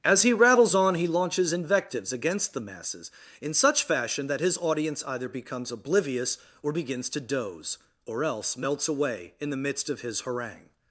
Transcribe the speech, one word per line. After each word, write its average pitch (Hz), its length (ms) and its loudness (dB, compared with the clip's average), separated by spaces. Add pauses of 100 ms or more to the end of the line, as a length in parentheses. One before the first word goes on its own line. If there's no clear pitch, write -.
As 190 200 6
he 240 100 6
rattles 233 400 8
on 190 220 6
he 170 120 0
launches 175 460 0
invectives 151 580 0
against 156 420 -2
the 135 60 -6
masses, 92 520 -12 (280)
in 147 140 -6
such 277 300 4
fashion 135 440 -2
that 139 120 -2
his 175 180 0
audience 156 480 -2
either 127 240 -4
becomes 123 420 -8
oblivious 135 680 -2 (240)
or 147 100 -2
begins 131 380 -4
to 151 100 -4
doze, 110 560 -6 (300)
or 117 160 -4
else 107 340 -4
melts 135 300 -2
away 131 520 -4
in 147 120 -4
the 135 60 -4
midst 139 320 -4
of 131 120 -6
his 117 200 -6
harangue. 123 500 -8 (180)